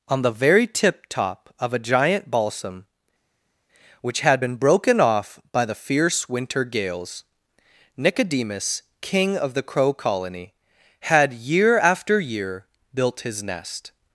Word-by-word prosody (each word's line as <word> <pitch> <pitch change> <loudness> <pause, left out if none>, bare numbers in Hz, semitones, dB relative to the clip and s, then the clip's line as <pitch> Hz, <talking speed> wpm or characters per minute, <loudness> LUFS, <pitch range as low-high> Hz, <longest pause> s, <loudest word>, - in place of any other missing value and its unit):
On 135 -2 -1
the 125 -1 +2
very 140 - +5
tip - - +1
top - - -5
of 125 -2 -4
a 125 - 0
giant 130 - +1
balsam, 105 -5 -4 1.2
which 125 -1 -3
had 135 -1 +4
been 125 -1 -4
broken 195 - +4
off 105 -3 +1
by 120 -1 +2
the 110 -2 -6
fierce 155 +7 0
winter 130 +1 -3
gales, 95 -7 -6 0.7
Nicodemus, 130 - -1 0.2
king 190 0 0
of 140 -7 -4
the 135 - -1
Crow 140 -1 +1
Colony, 90 -7 -6 0.5
had, 145 -4 +4
year 175 - +3
after 210 +2 +3
year, 100 - -7 0.3
built 125 -2 -2
his 110 -4 -6
nest. 90 -5 -9
125 Hz, 135 wpm, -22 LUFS, 110-155 Hz, 1.2 s, very